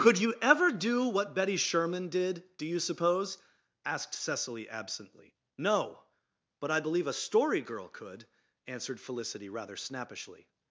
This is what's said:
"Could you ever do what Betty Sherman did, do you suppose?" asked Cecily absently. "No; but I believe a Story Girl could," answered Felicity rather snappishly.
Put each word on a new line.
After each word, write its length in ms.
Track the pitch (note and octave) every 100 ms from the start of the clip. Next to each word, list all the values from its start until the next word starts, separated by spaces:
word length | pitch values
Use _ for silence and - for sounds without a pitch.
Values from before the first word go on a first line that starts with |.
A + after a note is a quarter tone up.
"Could 160 | A3+ F#3
you 160 | A3+ A3+
ever 300 | A#3+ D4+ F4
do 360 | G#3 G3+ A#3+ B3+
what 280 | G3 G3+
Betty 220 | C#3+ G3 F#3
Sherman 520 | - E3+ E3 F3 F3+
did, 480 | F3+ F3+ E3+ - -
do 80 |
you 140 | D#3 E3+
suppose?" 580 | D#3 D#3 E3+ F#3 G3 - _ _ _ _
asked 300 | - D3 -
Cecily 520 | - - C#3+ - A#2 G#2+
absently. 680 | A2 G#2+ - G2 - - _ _ -
"No; 460 | F3 G#3 A#2 - _ _ _ _ _ _
but 120 | C#3+
I 80 | D#3
believe 260 | D#3 E3+
a 80 | C#3+
Story 480 | - - G#3+ D4+ G3
Girl 260 | B2 A2 F#2
could," 380 | - G#2 G2+ - _ _ _
answered 340 | - B2+ - A#2+
Felicity 480 | - A#2+ A2+ G#2 G2+
rather 300 | A2 G2+ G2
snappishly. 720 | - C3 A#2+ G2+ - F2 - _ _